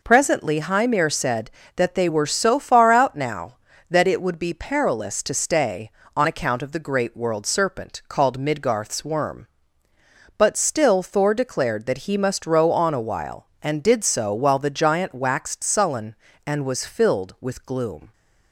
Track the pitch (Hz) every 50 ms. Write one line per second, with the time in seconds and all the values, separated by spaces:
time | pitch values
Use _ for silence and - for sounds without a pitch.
0 | _ - 233 254 285 - - - - 151 151 156 151 165 190 196 233 254 240 190
1 | 165 151 - - - 135 117 113 110 - - - - - _ - 180 180 _ 185
2 | 185 170 156 156 147 139 - - - 233 247 285 - - 262 240 226 226 226 240
3 | 269 - - 151 135 120 107 87 85 110 _ _ _ _ _ - _ _ 165 175
4 | 180 190 180 101 180 185 170 160 180 170 165 _ - - 277 294 269 196 131 110
5 | 104 101 - - - - 143 - - - 175 160 139 113 92 101 110 110 _ _
6 | _ - _ - 147 160 - - - 139 120 123 147 139 147 165 151 147 135 127
7 | 120 117 _ 107 120 117 110 104 104 - - - 196 185 _ - 90 - - -
8 | _ _ - - 143 131 123 131 135 147 151 147 139 131 113 104 107 - - -
9 | - 147 160 156 131 95 65 62 113 _ _ _ _ _ _ _ _ _ _ _
10 | _ _ _ _ - - _ - 214 208 208 - - - _ 311 311 247 190 185
11 | 180 - - 208 196 202 220 220 254 - - 170 139 117 110 104 110 - 127 131
12 | - - 202 202 196 196 196 - - 156 160 160 160 165 113 139 170 165 151 127
13 | 113 110 101 85 76 65 60 - _ _ _ _ - 151 151 151 143 208 247 226
14 | - - - - 110 101 104 113 139 143 139 135 139 147 139 - 160 156 156 175
15 | 185 - - 127 135 131 131 156 - - - _ - - - 220 202 175 139 113
16 | 107 110 113 _ _ _ _ _ _ 156 147 147 139 131 127 - - - - -
17 | 226 208 139 101 95 95 - _ - 127 123 - _ - 131 127 120 107 85 76
18 | - - _ _ _ _ _ _ _ _